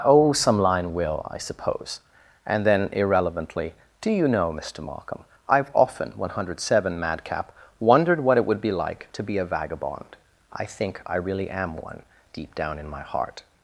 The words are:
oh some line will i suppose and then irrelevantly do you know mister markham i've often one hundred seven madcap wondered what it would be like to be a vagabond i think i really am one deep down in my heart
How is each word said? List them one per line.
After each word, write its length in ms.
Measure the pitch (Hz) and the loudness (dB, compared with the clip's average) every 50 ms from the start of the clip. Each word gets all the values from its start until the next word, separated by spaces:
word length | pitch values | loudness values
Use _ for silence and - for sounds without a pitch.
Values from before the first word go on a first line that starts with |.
| - | 6
oh 300 | 131 143 151 151 151 139 | 8 8 8 8 6 2
some 240 | - - 131 110 | 4 2 4 4
line 360 | 101 98 92 92 90 87 87 82 | 4 4 4 2 2 -2 -4 -4
will 300 | 87 85 76 78 - - - | -2 -2 -2 -2 -4 -6 -10
i 80 | - | -10
suppose 600 | - - - - - - - - - - - - - _ _ _ _ _ _ _ _ _ | -10 -10 -10 -10 -6 -4 -6 -6 -6 -8 -12 -14 -14 _ _ _ _ _ _ _ _ _
and 180 | - 107 107 101 | -2 -2 2 4
then 240 | 107 101 98 98 - | 4 4 4 2 0
irrelevantly 840 | - 101 101 98 98 92 90 87 82 85 82 - - 85 80 82 - _ _ _ _ _ | 0 0 2 4 4 2 2 0 -2 -4 -8 -4 -4 -6 -6 -6 -8 _ _ _ _ _
do 120 | - 220 | -2 -2
you 180 | 220 196 165 139 | 0 2 2 2
know 200 | 117 101 87 82 | 2 2 0 0
mister 320 | 78 76 - - - - | -2 -6 -10 -10 -12 -10
markham 440 | 76 76 - - - - - - - _ _ _ _ - | -10 -10 -10 -12 -10 -12 -12 -12 -12 _ _ _ _ 2
i've 220 | 127 143 139 - - | 2 2 2 2 4
often 400 | - 127 - - - - 58 104 | 4 4 4 2 -8 -8 -8 -4
one 140 | 104 98 87 | -6 -6 -4
hundred 300 | - - 95 90 85 - | -4 -6 -6 -6 -6 -8
seven 400 | - - 120 107 92 92 87 85 | 0 2 2 4 4 2 -4 -2
madcap 460 | 82 82 80 78 - - - 82 - - _ - - - _ _ | -4 -4 -4 -6 -6 -8 -6 -6 -6 -8 _ -20 -20 -20 _ _
wondered 400 | 113 110 123 147 165 170 175 156 | 6 6 6 8 6 4 2 2
what 180 | 135 131 127 | 4 4 4
it 80 | 120 107 | 4 4
would 160 | - 107 104 | 2 0 0
be 100 | 107 110 | 0 -2
like 380 | 98 85 80 80 82 - - _ - | -2 -2 -2 -4 -6 -10 -16 _ -10
to 100 | - 107 | -8 -6
be 140 | 107 104 | -4 -2
a 80 | 98 92 | -4 -2
vagabond 720 | 87 90 80 78 78 82 - 67 71 71 - - - - _ _ _ _ _ _ _ | -2 -4 -4 -4 -6 -8 -8 -8 -8 -8 -10 -14 -18 -20 _ _ _ _ _ _ _
i 140 | - - 101 | -10 -10 -10
think 360 | - - - 110 95 - - - | -10 -6 -6 -6 -6 -6 -10 -10
i 80 | - 82 | -4 -4
really 340 | 92 90 95 95 98 98 85 | -4 -2 -2 -4 -4 -4 -6
am 260 | 85 95 95 85 80 | -4 -4 -4 -6 -6
one 260 | - - - - - - _ _ _ _ _ - | -10 -12 -14 -16 -16 -18 _ _ _ _ _ -14
deep 220 | 80 78 - _ | -14 -14 -10 _
down 220 | - 78 76 76 | -6 -4 -4 -4
in 120 | 76 76 78 | -8 -10 -10
my 140 | 73 69 71 | -12 -12 -12
heart 400 | - - 65 - - - - _ _ _ _ | -6 -4 -4 -6 -6 -8 -20 _ _ _ _